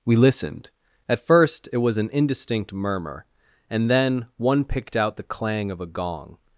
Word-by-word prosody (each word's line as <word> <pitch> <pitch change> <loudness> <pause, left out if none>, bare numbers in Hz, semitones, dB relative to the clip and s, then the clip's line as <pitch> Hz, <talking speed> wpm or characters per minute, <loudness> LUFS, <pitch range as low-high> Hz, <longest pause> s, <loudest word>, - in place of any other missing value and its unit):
We 115 - +5
listened. 125 - +3 0.4
At - - -1
first 165 -1 +5
it 125 - -2
was 120 -2 +1
an 110 0 -1
indistinct 130 -7 -1
murmur, 95 -6 -5 0.4
and 115 +1 0
then 130 -1 +2
one 135 +4 +2
picked 130 -3 -7
out 105 -1 +1
the - - -10
clang 110 -2 -4
of 95 -1 -9
a 90 - -7
gong. 85 -3 -8
115 Hz, 175 wpm, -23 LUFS, 100-130 Hz, 0.4 s, We